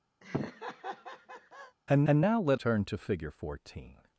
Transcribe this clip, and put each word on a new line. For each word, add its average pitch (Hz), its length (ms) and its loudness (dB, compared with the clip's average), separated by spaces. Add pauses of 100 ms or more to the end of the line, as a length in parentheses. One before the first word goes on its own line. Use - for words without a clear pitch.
(1900)
And 143 180 6
and 147 140 6
now 220 180 4
let 139 220 2
turn 113 300 2
to 104 120 -4
Figure 82 320 -4
fourteen. 65 760 -12 (140)